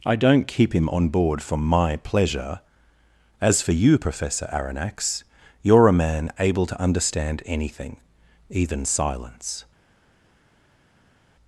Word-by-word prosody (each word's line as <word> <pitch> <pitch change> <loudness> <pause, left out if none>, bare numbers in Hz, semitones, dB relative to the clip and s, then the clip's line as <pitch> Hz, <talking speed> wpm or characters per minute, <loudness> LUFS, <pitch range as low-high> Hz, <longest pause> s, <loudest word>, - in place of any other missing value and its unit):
I 110 - +2
don't 130 +3 +4
keep 115 -2 +1
him 80 -3 +1
on 85 -1 0
board 80 -3 0
for 75 - -4
my 80 +1 +1
pleasure! 75 - -2 0.8
As - - +4
for - - -1
you, 130 - +5
Professor - - -5
Aronnax, 65 -2 -4 0.4
you're 115 +2 +8
a 95 - +5
man 80 -2 -1
able 95 -1 +1
to 90 - -9
understand 80 -4 -1
anything, 75 -3 -7 0.5
even 80 -7 -3
silence. 60 -5 -4
85 Hz, 120 wpm, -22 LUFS, 75-95 Hz, 0.8 s, you're